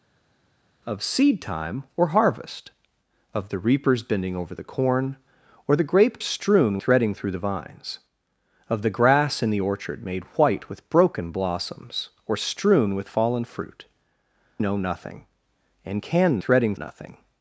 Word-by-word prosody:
Of -, -, -6 dB
seed 275 Hz, -, +3 dB
time 85 Hz, +12 st, -6 dB
or 175 Hz, 0 st, +3 dB
harvest, 210 Hz, +3 st, 0 dB, 0.6 s
of 100 Hz, -2 st, -4 dB
the 100 Hz, -, -5 dB
reapers 130 Hz, +3 st, +2 dB
bending 95 Hz, -5 st, -3 dB
over 90 Hz, -2 st, -7 dB
the -, -, -12 dB
corn, 130 Hz, +1 st, -1 dB, 0.5 s
or 145 Hz, -, +4 dB
the 170 Hz, -4 st, 0 dB
grape 215 Hz, +5 st, +5 dB
strewn 190 Hz, -, +2 dB
threading 115 Hz, 0 st, +3 dB
through 100 Hz, 0 st, -5 dB
the 95 Hz, -1 st, -4 dB
vines, -, -, -11 dB, 0.7 s
of 115 Hz, -2 st, -1 dB
the 115 Hz, -, +1 dB
grass 135 Hz, +8 st, +4 dB
in 115 Hz, -, +1 dB
the 105 Hz, -1 st, 0 dB
orchard 100 Hz, +1 st, -4 dB
made 95 Hz, -1 st, -6 dB
white -, -, +3 dB
with -, -, -13 dB
broken 165 Hz, -, +3 dB
blossoms 90 Hz, 0 st, -5 dB, 0.2 s
or -, -, -2 dB
strewn 190 Hz, -, +2 dB
with 100 Hz, 0 st, -6 dB
fallen 120 Hz, +2 st, 0 dB
fruit: 120 Hz, -, -12 dB, 0.7 s
know 100 Hz, -2 st, -1 dB
nothing 90 Hz, -3 st, -7 dB, 0.6 s
and 100 Hz, +2 st, -5 dB
can 170 Hz, -, +2 dB
threading 115 Hz, +1 st, +3 dB
nothing. -, -, -14 dB
115 Hz, 145 wpm, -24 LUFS, 95-140 Hz, 0.7 s, grape